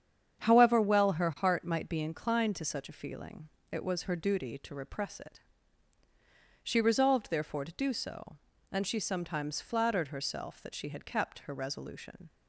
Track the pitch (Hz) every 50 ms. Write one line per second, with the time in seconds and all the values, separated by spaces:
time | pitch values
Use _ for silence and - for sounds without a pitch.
0 | _ _ _ _ _ _ _ _ - 214 233 240 240 220 240 233 214 196 208 202
1 | 202 202 175 156 180 165 151 - - 185 180 - - 170 165 165 - - 165 160
2 | 156 156 165 - - 233 226 233 226 214 196 - 156 - - 143 - - 156 -
3 | - 139 - - - - - - 156 151 _ _ _ _ - - - 185 180 170
4 | - - 180 170 - 196 202 185 147 120 123 139 - - 143 139 131 _ - -
5 | 208 - - - - - - - _ _ _ _ _ _ _ _ _ _ _ _
6 | _ _ _ _ _ _ _ - _ _ _ _ _ - - 233 214 226 220 262
7 | 262 269 269 240 - - 165 151 156 - - 147 139 165 170 - 269 277 247 -
8 | - - - 50 - - - - _ _ _ _ _ _ - 196 196 - - 220
9 | - - 196 175 175 - 175 151 147 151 151 - - - - 226 226 233 220 190
10 | 156 135 143 139 - - - - - - - - - - - - - 147 139 143
11 | - - - 233 - - - - - - 143 135 135 139 - - 135 - - -
12 | - - - - 170 160 _ _ _